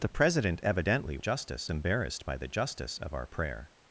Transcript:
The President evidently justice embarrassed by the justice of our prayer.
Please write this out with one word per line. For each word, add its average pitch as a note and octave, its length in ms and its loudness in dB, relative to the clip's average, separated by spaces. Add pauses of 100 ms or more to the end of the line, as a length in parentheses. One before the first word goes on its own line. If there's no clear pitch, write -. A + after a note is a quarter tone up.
The - 80 0
President C#3+ 540 4
evidently F2+ 560 2
justice - 540 -4
embarrassed F2 560 0
by C2+ 100 -2
the C2+ 100 -6
justice - 520 -4
of D2 160 -6
our B1+ 100 -4
prayer. B1+ 460 -4 (200)